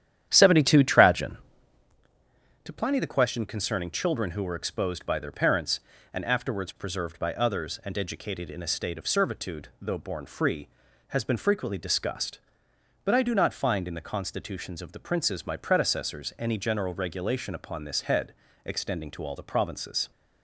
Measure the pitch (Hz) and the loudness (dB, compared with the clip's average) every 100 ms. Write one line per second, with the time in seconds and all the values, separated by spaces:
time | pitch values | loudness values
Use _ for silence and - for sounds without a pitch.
0 | _ _ _ - 190 165 139 151 131 - | _ _ _ 8 8 8 8 6 8 10
1 | 98 85 60 - - _ _ _ _ _ | 10 8 -4 -8 -18 _ _ _ _ _
2 | _ _ _ _ _ _ - - 254 277 | _ _ _ _ _ _ -14 -4 0 0
3 | 175 - 123 120 107 107 - 101 87 - | 2 2 2 2 -4 -4 -2 -2 -2 -2
4 | 175 135 98 87 92 85 - - 95 90 | 0 2 0 -2 -2 -4 -4 -2 -2 -2
5 | - 78 73 - 160 95 78 - _ - | -2 -2 -2 -2 2 2 0 -6 _ -20
6 | - - 92 123 - 104 92 - 95 92 | -10 -8 -2 -2 -2 -4 -6 -8 -6 -4
7 | 85 - 85 82 120 98 76 - 101 98 | -6 -4 -4 0 0 0 -6 -8 -6 -6
8 | 92 - - 90 87 82 85 - 92 82 | -6 -6 -8 -6 -6 -8 -6 -4 -4 -6
9 | - 196 175 113 - 78 - _ 98 90 | -2 0 0 -2 -8 -8 -12 _ -6 -6
10 | 95 82 69 - 151 80 69 _ _ _ | -6 -8 -8 -2 -2 -2 -10 _ _ _
11 | _ 135 - 117 - 202 117 95 90 - | _ -4 0 0 2 0 -2 -4 -2 -2
12 | 82 - - - _ _ _ _ _ _ | -2 -6 -8 -10 _ _ _ _ _ _
13 | - 247 240 220 156 - 131 101 87 85 | 0 2 2 2 2 2 2 2 0 -6
14 | - 104 92 92 - 95 - 85 85 85 | -4 -4 -4 -8 -8 -8 -8 -8 -10 -12
15 | - 175 - 90 - 80 - 185 - - | -4 -2 0 -4 -4 -6 2 2 2 -2
16 | - 76 71 - 117 110 113 107 95 90 | -4 -8 -10 -4 -2 0 0 0 -2 -2
17 | 92 87 95 127 - 85 - 82 73 - | -4 -2 -2 -2 -4 -8 -8 -8 -4 -6
18 | - 117 - - _ _ - - - 85 | 0 0 -2 -14 _ _ -8 -6 -4 -6
19 | 78 - 76 71 - 117 90 78 - - | -6 -8 -6 -8 -2 -2 -2 -4 -8 -6
20 | - _ _ _ | -6 _ _ _